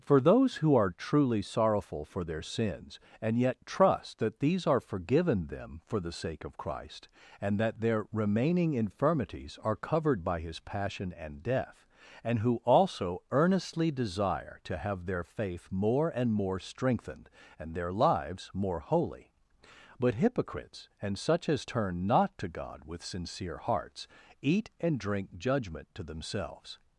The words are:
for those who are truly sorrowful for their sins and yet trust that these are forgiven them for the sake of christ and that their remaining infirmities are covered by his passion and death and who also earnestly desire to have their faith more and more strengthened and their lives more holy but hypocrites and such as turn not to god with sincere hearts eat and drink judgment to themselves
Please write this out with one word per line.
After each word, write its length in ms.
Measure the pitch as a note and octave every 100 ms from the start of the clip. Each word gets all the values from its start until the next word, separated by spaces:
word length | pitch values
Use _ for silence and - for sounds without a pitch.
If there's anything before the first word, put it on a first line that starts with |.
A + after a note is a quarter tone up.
for 180 | - C#3+
those 380 | C#3 A#3 C4 -
who 160 | D#3
are 180 | C3 G2
truly 520 | - - D3 C3+ A2
sorrowful 600 | F#2+ - A2 G#2 - D2+
for 180 | - G2
their 180 | E2 D#2+
sins 580 | - - A2 C#2 C#2 - - -
and 160 | A2 A#2
yet 260 | B2+ - -
trust 500 | - F#3+ - - -
that 220 | A2 -
these 260 | C#3+ F#3
are 140 | E3+ B2+
forgiven 680 | - G2 F2 C3+ F3+ G#2+
them 360 | D2+ C#2 - E2
for 140 | _ A2
the 120 | E2+
sake 320 | - F2 D#2
of 140 | D2+ -
christ 500 | - C2 D2 - - _ - -
and 200 | G2+ G2+
that 220 | A2+ A2
their 260 | A2+ A2 G2+
remaining 640 | G#2+ G#2 G#2+ C#3 F3+ E3
infirmities 840 | C3 G#2+ _ C#3+ E3 G#2 E2 - -
are 140 | A2
covered 480 | G#2+ - D#3 D#3 A#2
by 160 | E2+ E2+
his 200 | E2 D#2+
passion 540 | - G#2 G2+ - F#2+
and 300 | E2 D#2 D2
death 420 | E2+ B2+ - - _ _ - -
and 160 | A2+ A#2
who 220 | A#2+ A#2
also 580 | - C#3+ F#3+ - F#2 F2+ _
earnestly 640 | C3 F3 F#3+ - D#3+ E3
desire 680 | C3 A2+ F2+ G2 D2 - -
to 140 | - F#2
have 280 | G#2 F#2+
their 180 | F2 F2+
faith 440 | E2+ - G2+ F2 -
more 400 | F#2 G#2+ C3 E3
and 240 | B2 B2
more 260 | G#2+ F#2+ F#2+
strengthened 680 | - - C3 A#2 - - - - - -
and 160 | D#2+
their 180 | F2 F2
lives 560 | F#2+ D3+ G#2+ C#2+ F#2 -
more 240 | F2+ G2 E2
holy 520 | - E3 A#2+ A#1+ - _ _ _ - - - -
but 160 | B2
hypocrites 760 | G#2 A3 - - E2+ A#1+ - - _
and 160 | G2+ G2+
such 320 | - E3+ -
as 160 | C3+
turn 420 | - A#2+ G2 F2
not 320 | F#2+ C#3+ G3 -
to 120 | F#2
god 340 | E2 C2+ B1+
with 180 | D2 E2+
sincere 580 | - F#2 E2 - F2+ C#2
hearts 500 | - G2+ A1+ - - - - _
eat 300 | C3+ F#3+ - _
and 180 | E3+ C#3
drink 380 | G2+ G2+ F#2+ F2+
judgment 500 | B2 C#3 G2+ D2+ C#2
to 80 | -
themselves 760 | D#2+ D#2+ - G#2+ D2+ - - - _